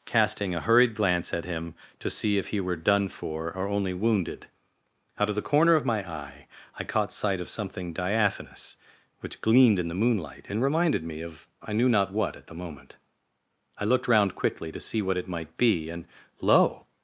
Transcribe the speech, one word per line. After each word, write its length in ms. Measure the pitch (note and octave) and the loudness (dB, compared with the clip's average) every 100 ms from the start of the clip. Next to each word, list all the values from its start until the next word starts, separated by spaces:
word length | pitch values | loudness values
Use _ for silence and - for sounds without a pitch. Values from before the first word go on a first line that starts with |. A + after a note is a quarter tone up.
Casting 500 | - A#2 G#2+ - G2 | 0 0 0 0 -2
a 60 | E2+ | -2
hurried 340 | G2 A#2 B2 | 2 4 4
glance 360 | G#2+ G2 F2 E2+ | 2 0 0 -2
at 140 | E2+ | -6
him 300 | E2+ E2 E2 - - _ | -4 -4 -6 -10 -20 _
to 100 | G2 | -6
see 300 | - G#2+ G2+ | -2 0 0
if 80 | F2+ | 0
he 120 | G2+ | -4
were 160 | F2+ | -2
done 320 | E2+ F#2 G2+ G2 | 0 2 2 0
for 480 | - E2 D#2 E2 | -4 -6 -4 -4
or 120 | F2+ G2 | -4 -2
only 260 | G2+ F#2+ | 0 0
wounded, 540 | F#2 A2+ G#2+ E2 D2 - _ _ _ _ _ _ - | 0 2 2 0 -6 -14 _ _ _ _ _ _ -4
out 100 | G#2 | -2
of 60 | |
the 80 | G2+ | -2
corner 320 | - D3 E3 | 0 2 4
of 100 | D#3+ | 2
my 240 | B2+ A2 F2+ | 2 -2 -2
eye 380 | D#2 C#2+ C2+ - - - - | -8 -8 -14 -20 -20 -18 -10
I 60 | |
caught 280 | F#2 A2 G#2 | -2 -2 -2
sight 260 | - G#2 F#2 | -2 -2 -2
of 100 | F2 | -4
something 440 | - G2 - F2+ | -4 -4 -4 -6
diaphanous 840 | E2 F#2 A2 G#2 - - - - - _ _ _ _ | -4 -2 2 0 -2 -12 -12 -12 -14 _ _ _ _
which 220 | - - | -10 -2
gleamed 360 | A2 B2 B2 F#2+ | 4 6 6 6
in 120 | E2+ | 0
the 120 | F2 | 0
moonlight 460 | A#2+ G#2+ D2+ C2+ - | 0 0 -4 -12 -6
and 140 | G#2 | -2
reminded 400 | C3+ D#3+ E3+ G#2 | 0 0 0 0
me 180 | E2 D#2 | -4 -6
of 260 | E2 E2 - _ | -8 -10 -20 _
I 120 | - | -4
knew 140 | G#2+ B2+ | 2 4
not 260 | A2 F#2 | 2 2
what 220 | G2+ F2 | 0 -2
at 120 | C#2+ - | -4 -12
the 80 | |
moment. 400 | E2 F2 C#2+ C2+ - _ _ _ _ _ _ _ - | -8 -8 -8 -16 -20 _ _ _ _ _ _ _ -6
I 80 | |
looked 220 | G#2 B2+ B2 | 0 0 4
round 260 | A2+ G2 | 4 4
quickly 380 | - A#2 - E2 | 2 -2 -2 -8
to 100 | F2+ | -6
see 220 | - A2+ | -4 -2
what 160 | F#2+ F2+ | 0 -2
it 100 | F2+ | -2
might 300 | E2+ E2 - | -6 -6 0
be 320 | B2 F2+ D#2+ | 2 2 -2
and 180 | E2+ - - - _ | -8 -10 -20 -20 _
lo! 480 | F#2+ C#3 D#3 - _ _ | 4 4 4 -2 _ _